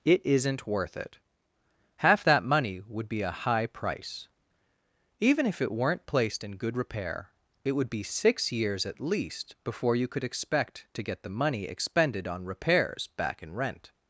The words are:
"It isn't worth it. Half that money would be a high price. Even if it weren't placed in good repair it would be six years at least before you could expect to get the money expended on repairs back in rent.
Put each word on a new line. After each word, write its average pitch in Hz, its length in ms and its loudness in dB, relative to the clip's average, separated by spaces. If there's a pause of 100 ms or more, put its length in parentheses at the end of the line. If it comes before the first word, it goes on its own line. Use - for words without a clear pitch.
"It 175 220 4
isn't 135 420 2
worth 101 300 -2
it. - 200 -10 (800)
Half 156 280 6
that 143 200 6
money 117 440 0
would 107 220 -6
be 107 120 -2
a 90 100 0
high 113 340 0
price. - 640 -6 (920)
Even 277 260 4
if 202 160 0
it 110 100 0
weren't 127 340 0
placed 117 380 0
in 101 120 -8
good 117 220 -2
repair 92 540 -4 (360)
it 139 60 2
would 135 180 0
be 104 140 -4
six - 480 2
years 104 340 0
at 98 140 -8
least 147 640 -4
before 117 320 0
you 123 100 0
could - 160 -6
expect - 720 -4
to - 80 -6
get 101 220 -6
the 87 60 -8
money 117 360 -2
expended 107 600 0
on 90 180 -4
repairs 151 720 0
back 73 260 -4
in 82 120 -12
rent. 113 360 -6 (200)